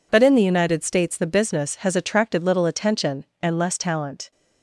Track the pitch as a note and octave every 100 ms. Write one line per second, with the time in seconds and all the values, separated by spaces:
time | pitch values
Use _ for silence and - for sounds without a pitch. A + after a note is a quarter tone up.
0 | _ G#3+ C4 C4+ F#3+ F3+ E3+ D#3+ - F#3
1 | E3+ - E3 G3 A3 D#3+ D3 - F#3+ F3+
2 | - G#3 A3+ F3 F3 F#3 E3+ - G#3+ G#3+
3 | D3+ C#3 - _ E3+ E3 F3 - F3+ D#3+
4 | C#3+ C3+ - _ _ _